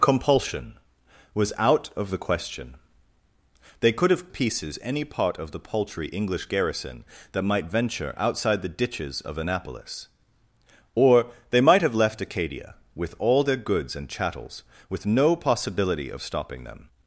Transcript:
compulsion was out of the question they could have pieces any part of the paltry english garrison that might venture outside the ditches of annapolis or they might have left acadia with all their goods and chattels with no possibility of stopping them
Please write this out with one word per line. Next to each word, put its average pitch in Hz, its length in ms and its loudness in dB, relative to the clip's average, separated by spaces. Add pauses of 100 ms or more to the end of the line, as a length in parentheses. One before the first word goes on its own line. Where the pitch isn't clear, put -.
compulsion 127 760 2 (560)
was 104 240 0
out 127 360 2
of 101 140 -6
the 95 80 -2
question 65 580 -6 (1040)
they 117 100 6
could 170 180 2
have 180 200 2
pieces 80 540 -4
any 143 240 -6
part 98 320 0
of 80 140 -8
the 82 80 -8
paltry 101 480 -4
english 92 360 -4
garrison 76 600 -4 (280)
that 95 120 -2
might 98 260 0
venture 110 480 -2
outside 107 420 0
the 92 80 -6
ditches 82 540 -4
of 76 160 -8
annapolis 80 720 -6 (840)
or 120 340 8 (220)
they 123 120 4
might 135 180 8
have 143 140 0
left 110 260 4
acadia 82 540 -6 (200)
with 82 240 -4
all 127 240 4
their 135 140 2
goods 95 400 -2
and 71 100 -8
chattels - 580 -8 (260)
with 92 160 -4
no 135 280 4
possibility 95 760 0
of 57 120 -10
stopping 67 420 -8
them 57 260 -16 (160)